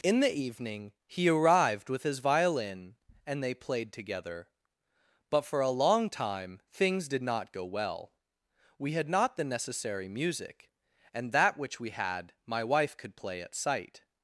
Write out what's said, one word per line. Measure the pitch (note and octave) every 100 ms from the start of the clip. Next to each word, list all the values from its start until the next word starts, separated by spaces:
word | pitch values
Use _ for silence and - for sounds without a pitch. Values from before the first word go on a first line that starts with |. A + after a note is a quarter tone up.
In | F3+ A#3+
the | C4+
evening | D3 B2+ A2 A#2 G#2 G#2 _ _
he | - F3
arrived | D#3+ D#3+ F3+ C#3 G#2 -
with | C3
his | D3+ C3+
violin, | C#3 D3+ F3+ D3 G#2 F#2+ F2+ A2 _ -
and | - C#3+
they | B2+
played | B2 - B2 A2+
together. | - G2+ F#2+ E2+ E2+ - _ _ _ _ _ _ _ _
But | D3+
for | - C#3+
a | C3
long | B2+ D3+ A3 A3
time | - A2 G2 F#2 F#2+ _
things | - F#3+ F#3+ D3+
did | C3+
not | B2 A2+ F#2+
go | F#2+ F#2
well; | G2+ G#2 F2 E2+ _ _ _ _ _ _ _
we | C#3+
had | D#3+ D3
not | F#3 B3 -
the |
necessary | C#3+ A#2+ - A#2+ A2+ G2+ F#2+
music, | G#2+ E3+ C#3+ G2+ - - _ _ _ _
and | A#2 B2
that | C#3 F#3+ -
which | C3+ -
we | A2+
had | A#2 F#2+ F#2 F2+ _ -
my | A2+
wife | A2+ C#3+ D3 -
could | A2 -
play | G2+ F2+
at | F2
sight. | - D3 B2+ - - _ _